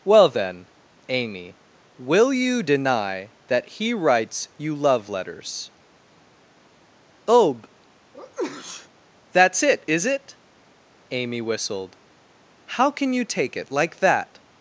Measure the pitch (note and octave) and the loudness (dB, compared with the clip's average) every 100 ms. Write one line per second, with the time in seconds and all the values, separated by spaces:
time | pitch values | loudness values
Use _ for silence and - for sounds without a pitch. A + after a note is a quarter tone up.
0 | F#3+ G#3+ E3+ A#2 F#2+ F2+ D#2+ _ _ _ | 8 8 8 2 -6 -8 -20 _ _ _
1 | - B2+ A#2 F#2+ F2+ G2+ _ _ _ - | -6 -4 -4 -10 -16 -20 _ _ _ -16
2 | B2+ F3+ B3+ C4 B3+ B3 D#3 C#3 C3+ A#2+ | 0 2 4 2 -2 -2 0 0 2 0
3 | G2+ F#2+ G2+ _ _ B2 - - A3 A#3 | -2 -8 -12 _ _ -4 -4 -8 -6 0
4 | D#3 A#2+ A2+ - - - D3+ D3 C#3+ B2 | 2 2 0 -8 -12 -10 -8 -2 0 0
5 | G2+ F#2+ F2+ E2 - - - _ _ _ | -2 -8 -8 -12 -14 -14 -16 _ _ _
6 | _ _ _ _ _ _ _ _ _ _ | _ _ _ _ _ _ _ _ _ _
7 | _ _ - A#3+ F#3 A#2+ - _ _ _ | _ _ 4 4 4 0 -14 _ _ _
8 | _ - - - D#4 D4 - - - _ | _ -20 -18 -8 -8 -8 -16 -18 -20 _
9 | _ _ _ F3+ F#3 - D4 - - E3 | _ _ _ 2 2 2 0 0 0 -2
10 | G3+ C#4 - - _ _ _ _ _ _ | -2 -4 -8 -20 _ _ _ _ _ _
11 | _ B2+ B2 A#2+ A2+ A2 - G2 F#2+ - | _ -6 -6 -6 -4 -6 -6 -8 -10 -16
12 | _ _ _ _ _ _ - - C#4 C#4+ | _ _ _ _ _ _ -12 0 0 0
13 | C#4 B3+ A#3+ - C3 - - C#3 E3+ - | -2 -2 -4 -4 -4 -6 -4 -2 -2 2
14 | F#3 B2 F2 - _ _ | 2 2 -2 -18 _ _